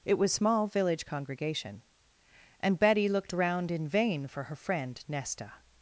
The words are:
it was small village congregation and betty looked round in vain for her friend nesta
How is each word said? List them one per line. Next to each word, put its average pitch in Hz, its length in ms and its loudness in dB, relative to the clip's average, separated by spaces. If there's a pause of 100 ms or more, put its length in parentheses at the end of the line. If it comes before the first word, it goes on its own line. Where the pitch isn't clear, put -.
it 196 140 4
was 190 160 2
small 214 360 2
village 185 380 0
congregation 139 760 -6 (800)
and 190 200 2
betty 208 300 6
looked 196 240 -2
round 175 380 0
in 160 160 -2
vain 175 400 0
for 139 160 -8
her 147 120 -8
friend 131 520 -6
nesta 131 440 -8 (300)